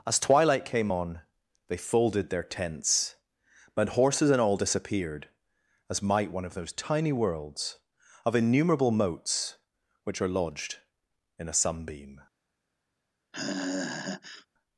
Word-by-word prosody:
As 115 Hz, 0 st, +4 dB
twilight 140 Hz, -1 st, +5 dB
came 115 Hz, -7 st, 0 dB
on, 90 Hz, -1 st, -3 dB, 0.5 s
they 90 Hz, -, -4 dB
folded 105 Hz, 0 st, +1 dB
their 85 Hz, -2 st, -2 dB
tents; 85 Hz, -4 st, +1 dB, 0.6 s
but, 105 Hz, -1 st, +2 dB
horses, 135 Hz, +4 st, +4 dB
and 135 Hz, -3 st, +6 dB
all 100 Hz, -3 st, +4 dB
disappeared, 95 Hz, -5 st, -2 dB, 0.6 s
as -, -, -1 dB
might 100 Hz, 0 st, +1 dB
one 95 Hz, 0 st, -6 dB
of 90 Hz, 0 st, -10 dB
those 85 Hz, -4 st, -8 dB
tiny 155 Hz, -, -1 dB
worlds 80 Hz, -, -3 dB, 0.5 s
of 115 Hz, +1 st, +2 dB
innumerable 130 Hz, +4 st, +4 dB
motes 105 Hz, -7 st, 0 dB, 0.5 s
which -, -, -6 dB
are 95 Hz, -, +1 dB
lodged 85 Hz, -5 st, -4 dB, 0.6 s
in -, -, -9 dB
a -, -, -10 dB
sunbeam. 75 Hz, -4 st, -1 dB
100 Hz, 120 wpm, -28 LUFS, 85-120 Hz, 0.6 s, and